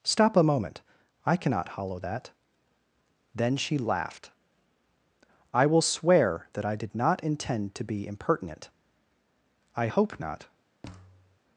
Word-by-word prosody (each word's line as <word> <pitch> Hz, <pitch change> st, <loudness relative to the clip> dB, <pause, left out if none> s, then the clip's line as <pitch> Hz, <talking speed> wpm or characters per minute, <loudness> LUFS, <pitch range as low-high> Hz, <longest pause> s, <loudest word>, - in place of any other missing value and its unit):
"Stop 220 Hz, -2 st, +4 dB
a 175 Hz, -, +9 dB
moment. 150 Hz, -3 st, 0 dB, 0.4 s
I -, -, +4 dB
cannot -, -, -1 dB
hollow 95 Hz, -2 st, -7 dB
that." -, -, -8 dB, 1.0 s
Then 120 Hz, +3 st, 0 dB
she 140 Hz, +3 st, -1 dB
laughed. 110 Hz, -5 st, -4 dB, 1.2 s
"I 125 Hz, +3 st, +6 dB
will 165 Hz, +2 st, +5 dB
swear 160 Hz, -, +4 dB
that 105 Hz, -, -5 dB
I 105 Hz, +1 st, -1 dB
did 110 Hz, +1 st, -9 dB
not 125 Hz, +11 st, +1 dB
intend 130 Hz, -10 st, -3 dB
to 125 Hz, -, -6 dB
be 105 Hz, -3 st, -6 dB
impertinent." 100 Hz, 0 st, -4 dB, 1.1 s
"I 115 Hz, -1 st, 0 dB
hope 200 Hz, -, 0 dB
not." -, -, -9 dB
120 Hz, 125 wpm, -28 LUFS, 105-155 Hz, 1.2 s, a